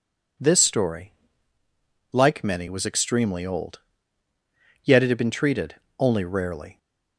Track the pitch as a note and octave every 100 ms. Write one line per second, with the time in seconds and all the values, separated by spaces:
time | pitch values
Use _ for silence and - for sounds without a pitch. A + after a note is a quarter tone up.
0 | _ _ _ _ C3 F3+ - A#2 F2 E2
1 | F#2+ _ _ _ _ _ _ _ _ _
2 | _ B2 C#3 - G#2 F2 F2 F#2 G#2+ -
3 | - A#2+ A2 F2+ F#2 F2+ D#2+ - _ _
4 | _ _ _ _ _ _ _ _ - B2+
5 | B2 A#2+ A#2 - D3 B2 D#2+ - _ -
6 | C3 A2 F2+ F#2+ F2+ D#2+ F2 - _ _
7 | _